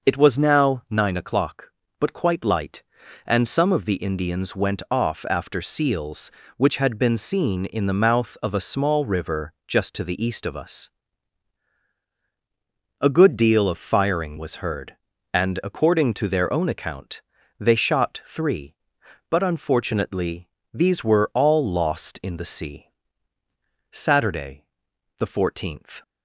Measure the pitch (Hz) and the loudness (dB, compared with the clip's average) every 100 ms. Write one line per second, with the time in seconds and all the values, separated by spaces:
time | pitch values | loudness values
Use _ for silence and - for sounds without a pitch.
0 | - 131 147 120 151 143 139 131 _ 110 | 0 4 4 6 4 4 4 0 _ 0
1 | 101 90 - 107 80 - - _ _ _ | 0 -2 -2 -2 -2 -8 -20 _ _ _
2 | 147 - 175 175 110 85 76 - _ _ | -4 0 -2 0 0 0 -2 -14 _ _
3 | - - - 120 120 - 180 175 92 101 | -20 -20 0 2 2 2 2 2 0 -2
4 | 98 92 90 90 92 95 98 98 - 131 | -2 -2 -2 -2 -4 -2 -2 -2 -4 0
5 | 92 78 - 95 - 92 - - 151 90 | 0 -4 -4 -4 -2 -8 -6 -2 -2 -2
6 | 76 76 - - - - 143 - 135 107 | -4 -6 -6 -10 -20 0 0 2 -2 0
7 | 120 113 - 196 139 92 95 110 98 95 | 0 0 -2 -2 0 -2 -4 -2 -2 2
8 | 113 120 120 - 110 98 - 135 143 151 | 2 2 -2 -6 -4 -2 -4 -2 0 0
9 | 131 92 82 78 76 _ _ 117 - - | 0 -2 -2 -6 -6 _ _ -2 -2 -6
10 | 85 90 117 - 85 71 - - - _ | -6 -4 -4 -4 -6 -8 -8 -8 -8 _
11 | _ _ _ _ _ _ _ _ _ _ | _ _ _ _ _ _ _ _ _ _
12 | _ _ _ _ _ _ _ _ _ _ | _ _ _ _ _ _ _ _ _ _
13 | 143 135 190 110 113 110 101 85 - 107 | 0 6 6 8 4 4 2 -2 0 2
14 | 98 90 76 76 80 - 87 73 - _ | 2 0 -4 -8 -10 -6 -6 -6 -10 _
15 | _ _ _ 90 95 90 101 - 160 165 | _ _ _ 0 0 -2 -6 0 2 4
16 | 135 110 98 92 90 143 180 - 82 69 | 0 0 -2 0 0 0 -2 -4 -8 -10
17 | - - _ _ _ _ 110 113 - 147 | -12 -16 _ _ _ _ 2 2 2 0
18 | - - - - 160 90 69 _ _ _ | 0 -4 -14 -6 -4 -4 -8 _ _ _
19 | - - _ 220 190 165 - 123 - 110 | -20 -20 _ 0 0 -2 2 0 2 -2
20 | - 92 87 85 - _ _ 113 180 175 | 0 -2 -4 -6 -14 _ _ 0 0 2
21 | 113 107 107 127 147 156 123 87 80 76 | 4 4 4 2 2 2 2 0 0 -2
22 | - - 98 87 - - 78 71 _ _ | -6 -8 -8 -6 -4 -4 -6 -12 _ _
23 | _ _ _ _ _ _ _ _ _ - | _ _ _ _ _ _ _ _ _ -6
24 | - 143 110 78 69 71 _ _ _ _ | 0 2 2 -4 -10 -16 _ _ _ _
25 | _ _ 107 - 92 - 92 76 _ - | _ _ -4 0 0 0 -8 -10 _ -20
26 | _ _ | _ _